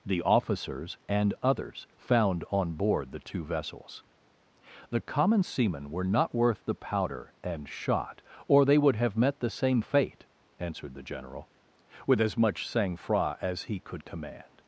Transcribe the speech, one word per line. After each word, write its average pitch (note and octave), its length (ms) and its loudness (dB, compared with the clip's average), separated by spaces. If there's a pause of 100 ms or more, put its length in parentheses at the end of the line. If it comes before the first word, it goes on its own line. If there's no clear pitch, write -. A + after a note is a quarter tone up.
"The F2+ 200 -2
officers F#2 720 0 (100)
and G2+ 260 2 (100)
others - 420 -2 (100)
found G2+ 540 2
on F2+ 240 0
board D#2+ 380 0
the D2+ 80 -8
two - 240 -6
vessels. - 600 -8 (840)
The A#2 120 0
common F#3+ 420 2
seamen D2 480 -2
were F#2 140 -2
not A#2+ 280 2
worth A#2 320 0
the A2 100 -2
powder D2+ 580 -4 (100)
and D#2+ 240 -6
shot, - 540 -4 (260)
or C#3+ 180 6
they C#3+ 120 6
would C#3+ 180 4
have G#2+ 220 0
met B2+ 240 2
the A#2+ 80 -2
same C3 320 0
fate," - 460 0 (340)
answered D#2+ 360 -8
the C#2 80 -12
general, C2+ 460 -10 (580)
with B2 140 4
as - 160 2
much A2 300 2
sang G2 280 0
froid E2+ 460 -2
as F#2 220 -4
he G2+ 180 -6
could - 240 -10
command. D2 400 -10 (240)